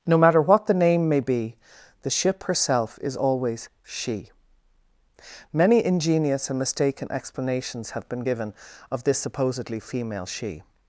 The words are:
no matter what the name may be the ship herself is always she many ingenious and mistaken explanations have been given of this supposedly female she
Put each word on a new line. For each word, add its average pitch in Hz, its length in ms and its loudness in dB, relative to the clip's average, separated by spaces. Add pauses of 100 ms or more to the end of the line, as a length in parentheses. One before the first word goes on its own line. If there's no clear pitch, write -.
no 165 120 4
matter 165 240 6
what 196 240 4
the 214 80 2
name 170 340 4
may 147 120 2
be 120 360 -2 (460)
the 135 80 -6
ship 190 340 -2
herself - 580 0
is 131 140 -4
always 127 560 -2 (140)
she - 460 -8 (1200)
many 202 320 4
ingenious 160 680 0
and 135 80 -4
mistaken 135 540 -2
explanations 127 800 -6
have - 160 -10
been 123 160 -8
given 113 320 -4 (380)
of 127 120 -6
this 135 160 0
supposedly 123 600 -4
female 107 480 -8
she 90 380 -8 (260)